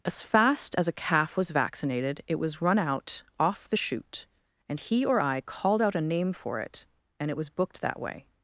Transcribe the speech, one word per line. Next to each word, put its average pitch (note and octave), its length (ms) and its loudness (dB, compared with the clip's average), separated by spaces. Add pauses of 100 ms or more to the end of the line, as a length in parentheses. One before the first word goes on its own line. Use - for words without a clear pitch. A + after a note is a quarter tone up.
As - 200 -6
fast A#3+ 540 4
as E3+ 100 2
a E3+ 60 0
calf - 420 0
was F#3 160 0
vaccinated C3+ 760 -2
it E3 80 0
was D3+ 240 -4
run F3+ 180 4
out C#3+ 440 -2 (140)
off F3 320 2
the - 60 2
chute - 520 -6 (420)
and D3 100 -6
he A#3+ 240 0
or C4 160 2
I C#3 240 2
called G#3+ 400 0
out G#3 140 2
a E3+ 60 2
name E3+ 320 0
for - 260 -6
it - 260 -10 (360)
and D3 100 -4
it C#3 60 -4
was D3+ 120 -6
booked - 320 -4
that - 200 -4
way. - 260 -8 (160)